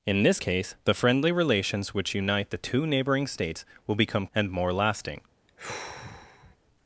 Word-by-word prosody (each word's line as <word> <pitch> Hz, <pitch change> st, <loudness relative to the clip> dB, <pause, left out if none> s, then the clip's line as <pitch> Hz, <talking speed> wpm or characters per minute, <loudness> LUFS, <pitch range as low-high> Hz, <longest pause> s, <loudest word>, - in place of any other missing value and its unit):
In 100 Hz, 0 st, +3 dB
this 195 Hz, -, +5 dB
case 90 Hz, -, -2 dB
the -, -, +4 dB
friendly 135 Hz, +7 st, +3 dB
relations 105 Hz, -, +1 dB
which 95 Hz, -3 st, -2 dB
unite 100 Hz, 0 st, 0 dB
the -, -, -4 dB
two 130 Hz, +6 st, -2 dB
neighboring 135 Hz, -1 st, +1 dB
states 80 Hz, -10 st, -5 dB, 0.2 s
will 105 Hz, -, -1 dB
become 110 Hz, -3 st, +1 dB
and 105 Hz, -3 st, +1 dB
more 90 Hz, 0 st, -1 dB
lasting. 105 Hz, +3 st, -1 dB
105 Hz, 150 wpm, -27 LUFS, 95-135 Hz, 0.2 s, this